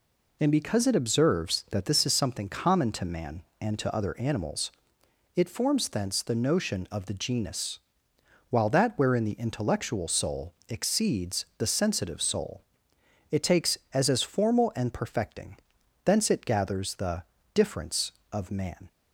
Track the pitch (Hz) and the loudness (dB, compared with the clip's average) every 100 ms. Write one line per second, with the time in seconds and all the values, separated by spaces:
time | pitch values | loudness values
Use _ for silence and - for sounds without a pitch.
0 | _ _ _ _ 151 151 - 226 247 202 | _ _ _ _ 2 2 2 2 4 2
1 | 117 - 156 87 82 - - 101 95 147 | 2 4 4 4 0 -4 -2 -4 0 0
2 | - - 127 117 101 - 175 185 120 - | 2 2 0 -2 -8 -2 2 2 2 -2
3 | 87 85 78 82 - _ 107 107 - 110 | -4 -4 -6 -10 -14 _ -4 -2 -2 -2
4 | 98 - 127 135 73 - - _ _ _ | -2 -2 -2 -2 -4 -6 -8 _ _ _
5 | _ _ _ - 180 - 254 285 - 110 | _ _ _ 0 0 0 2 2 0 -4
6 | 98 - - 117 127 175 - 98 92 104 | -2 -4 -2 0 2 0 0 -4 -4 -6
7 | 92 98 - 123 95 - - - _ _ | -6 -6 -2 -2 -2 -6 -8 -10 _ _
8 | _ _ _ _ _ 120 107 151 233 - | _ _ _ _ _ 2 4 4 4 2
9 | 131 123 107 104 113 - 107 107 - 107 | 2 4 0 -2 -4 -2 0 0 -2 -4
10 | 82 - 80 69 80 _ _ 113 - - | -2 -2 -2 -4 -8 _ _ -6 -4 0
11 | 220 110 90 - - _ 113 - 214 208 | 0 0 -2 -6 -8 _ -2 0 0 0
12 | 87 - - 90 - - _ _ _ _ | -4 -2 -2 -2 -6 -12 _ _ _ _
13 | _ _ _ 151 - 175 - - _ 135 | _ _ _ -2 2 2 2 -4 _ 0
14 | 135 127 - - 214 240 233 - 123 - | 2 2 0 0 2 4 2 0 -4 -2
15 | - - 110 - 92 95 _ _ _ _ | -4 -4 -4 -8 -14 -18 _ _ _ _
16 | - 214 - 185 - 107 95 95 95 - | 4 4 4 0 2 0 2 -2 -4 -4
17 | 95 85 - _ _ - 208 - 82 - | -4 -4 -10 _ _ 2 2 0 -6 -4
18 | - _ _ 107 95 98 92 - 92 _ | -4 _ _ -6 -4 -6 -6 -8 -18 _
19 | _ | _